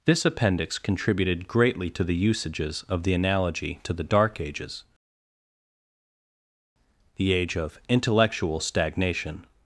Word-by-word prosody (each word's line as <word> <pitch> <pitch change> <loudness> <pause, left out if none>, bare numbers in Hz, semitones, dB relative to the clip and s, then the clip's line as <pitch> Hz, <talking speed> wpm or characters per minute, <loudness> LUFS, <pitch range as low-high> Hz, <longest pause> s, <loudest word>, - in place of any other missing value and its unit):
This 160 +2 +4
appendix 90 - +1
contributed 95 -3 -1
greatly 115 -7 +2
to 95 - -2
the 90 -1 -1
usages 85 -6 -1
of 90 -2 -2
the 95 0 +1
analogy 90 -2 0
to - - -4
the 80 -1 -5
Dark 105 +6 +3
Ages, 75 0 -8 2.3
the 95 0 +1
age 90 -1 +1
of 80 -1 -5
"intellectual 110 -9 +2
stagnation." 85 -2 -2
95 Hz, 120 wpm, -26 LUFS, 85-105 Hz, 2.3 s, This